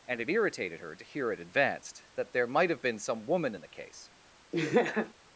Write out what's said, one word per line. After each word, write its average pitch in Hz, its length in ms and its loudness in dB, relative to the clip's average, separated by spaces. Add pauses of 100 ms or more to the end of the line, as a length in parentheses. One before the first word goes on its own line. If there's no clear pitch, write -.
And 123 120 -2
it 117 100 -2
irritated 143 520 0
her 78 160 -10
to - 80 -18
hear 127 280 -2
it 85 100 -2
advanced 92 720 0
that 123 180 -4
there 123 140 4
might 156 220 4
have 156 120 0
been 117 180 0
some 113 260 -4
woman 147 300 0
in 87 80 -10
the - 60 -18
case. - 440 -16 (1200)